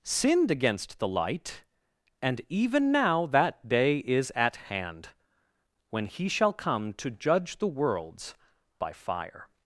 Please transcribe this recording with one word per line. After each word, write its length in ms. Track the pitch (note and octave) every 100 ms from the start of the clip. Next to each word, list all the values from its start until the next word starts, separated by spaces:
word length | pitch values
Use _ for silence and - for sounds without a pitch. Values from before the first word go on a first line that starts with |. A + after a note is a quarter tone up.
Sinned 460 | - - C4 F4 D4
against 500 | C#3 B2 G2+ - -
the 80 | G2+
light 560 | F#2 E2 D#3+ - - _ _ _ _ _ _
and 200 | C3 B2 -
even 420 | F#3 A#3+ C#4+ C#4
now 340 | C#4+ A3 E3
that 420 | E3+ C3+ E3 - A2
day 300 | A#2+ C3+ D3
is 320 | B2 B2+ C3
at 200 | A#2 A#2+
hand 540 | - - G2 F2+ E2 - _ _ _ _ _ _ _ _
when 160 | A2
he 240 | G#2 - F#3
shall 240 | - G#3+
come 400 | - F3 A#2 G#2+
to 160 | G2 C3
judge 480 | A2 D3+ F3 F3 -
the 100 | G#3
worlds 680 | C#3 C#3+ F#2 D#2+ - - - _ _ _ _
by 140 | D#2+
fire. 540 | - - F2 E2 - - _